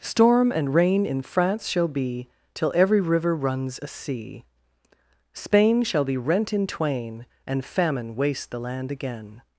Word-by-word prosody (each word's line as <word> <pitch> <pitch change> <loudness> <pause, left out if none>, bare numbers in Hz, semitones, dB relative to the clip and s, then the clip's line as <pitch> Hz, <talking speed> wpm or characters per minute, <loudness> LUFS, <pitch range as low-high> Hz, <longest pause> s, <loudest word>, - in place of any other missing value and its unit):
Storm 240 +2 +5
and 140 - -2
rain 185 +5 +4
in 135 -7 -3
France 185 +9 -1
shall 175 -2 +1
be, 125 -5 -5 0.3
Till 155 - -1
every 195 +3 +5
river 165 0 +1
runs 130 -2 -3
a - - -6
sea. 125 -6 -8 0.9
Spain 220 +3 +4
shall 150 -10 0
be 135 -1 -2
rent 175 - 0
in 200 -1 +1
twain, 125 -9 -4 0.2
And 135 0 -3
famine 135 -10 -2
waste 140 +1 -2
the 120 - -7
land 130 +2 -6
again. 120 -5 -8
145 Hz, 155 wpm, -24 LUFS, 130-185 Hz, 0.9 s, Storm